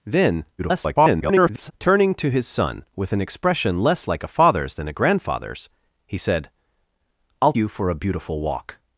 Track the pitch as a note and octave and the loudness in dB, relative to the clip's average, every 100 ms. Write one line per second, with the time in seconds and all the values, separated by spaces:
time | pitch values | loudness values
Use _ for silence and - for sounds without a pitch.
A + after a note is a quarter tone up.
0 | - D3 E3 E2 - - - F3+ D2+ D2 | 0 2 2 0 -6 -8 -4 -2 0 4
1 | D#3 E2+ - F#3+ F3 A2 - _ F3 G3+ | 4 4 2 4 2 0 -10 _ 2 4
2 | G3 F3+ D3 B2+ A#2 - D#2+ G#1+ - - | 2 0 0 0 -2 -2 -2 -4 -12 -8
3 | F#2+ G2+ F#2+ - F3+ F3 G#2+ F2 B2 E3+ | -2 -2 -2 -2 -2 0 0 2 2 0
4 | - E2 - - E3 F#2+ C2+ - D2+ D2 | -2 -4 -4 4 4 4 -4 -6 -8 -2
5 | C3 G3+ - B1+ A1 - - _ _ _ | 0 0 -2 -4 -6 -12 -16 _ _ _
6 | _ G2 - E2+ D2+ _ _ _ _ _ | _ -4 0 -2 -4 _ _ _ _ _
7 | _ _ _ _ C#3+ C3 G#2+ - F#2+ D#2 | _ _ _ _ 2 2 -2 -2 -2 0
8 | G2 E2+ - D#2 D2+ B1+ - - _ | -2 -4 -4 -4 -4 -4 -10 -20 _